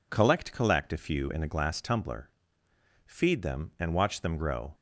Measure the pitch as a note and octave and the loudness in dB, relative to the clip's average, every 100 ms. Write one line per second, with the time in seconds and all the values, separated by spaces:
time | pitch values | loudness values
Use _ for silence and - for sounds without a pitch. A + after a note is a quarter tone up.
0 | _ - A2 E3+ - - A2+ D#2+ - D#2+ | _ 4 6 4 0 0 4 4 2 -8
1 | - D2 C2+ D#2+ D#2 D#2+ D2+ - - A#2 | -2 -2 -2 -4 -4 -2 -2 -4 -2 -2
2 | D2 A1+ - _ _ _ _ _ _ _ | -2 -8 -12 _ _ _ _ _ _ _
3 | _ - E3 D#3+ D#2 C2+ D#2+ _ E2+ E2+ | _ 0 2 2 -2 -4 -8 _ -2 2
4 | G#2 - F2+ D#2+ D#2 B1 B1+ - | 0 0 -4 -2 -2 -2 -6 -14